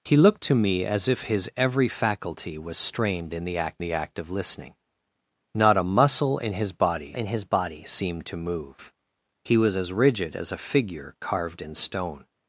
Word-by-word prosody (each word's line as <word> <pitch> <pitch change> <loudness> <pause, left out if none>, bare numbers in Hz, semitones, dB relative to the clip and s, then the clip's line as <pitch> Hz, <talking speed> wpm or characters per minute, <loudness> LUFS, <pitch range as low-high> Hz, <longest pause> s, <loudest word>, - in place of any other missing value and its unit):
He 145 - +4
looked 205 +7 +7
to 140 - +4
me 95 -6 +2
as 105 +2 +1
if 130 -1 +1
his 105 -5 -1
every 130 0 +3
faculty 90 -8 -3
was 80 +1 -7
strained 90 -8 -1
in 85 +1 -6
the 90 -1 -4
act 85 +1 -4
the 85 -1 -4
act 80 0 -4
of 85 -1 -8
listening, 95 0 -4 0.8
not 110 -2 +6
a - - +3
muscle 135 +8 +4
in 110 -4 -4
his 100 0 -3
body 75 -4 -1
in 115 +7 -5
his 110 -1 -4
body 85 -4 -2
seemed 85 -4 0
to 95 - -6
move; 85 -5 -8 0.5
he 115 - +3
was 110 -4 +3
as 90 -1 -3
rigid 110 - +2
as - - -2
a - - -5
figure 105 - -2
carved 85 -2 -4
in 75 0 -11
stone. 85 -5 -1
95 Hz, 190 wpm, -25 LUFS, 85-110 Hz, 0.8 s, looked